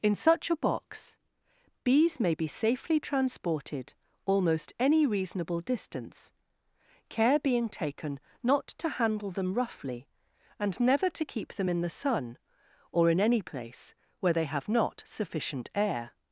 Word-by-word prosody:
In 210 0 +4
such 325 +7 +4
a 335 - +4
box, 315 - -3 0.7
bees 300 +4 +5
may 175 -8 +3
be 160 0 -2
safely 255 - +1
transported, 170 - -2 0.3
almost 180 -5 +2
any 300 +5 +5
reasonable 185 - -1
distance: 245 +8 -6 0.8
care 240 +6 +4
being 245 -5 +1
taken 150 -6 -5 0.2
not 270 +4 +3
to 325 - 0
handle 215 -6 0
them 185 0 -2
roughly, 140 - -4 0.5
and 205 +1 -2
never 270 +9 +4
to 325 - -2
keep 240 -8 -7
them 195 -3 -1
in 175 -1 +1
the 175 - -1
sun, 165 - -2 0.5
or 170 0 +5
in 165 +3 +3
any 225 +1 +4
place 125 -7 -9 0.3
where 180 -2 +4
they 165 -1 +1
have 145 +5 -4
not 230 0 +1
sufficient 155 - -4
air. 195 - -1
205 Hz, 145 wpm, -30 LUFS, 165-255 Hz, 0.8 s, bees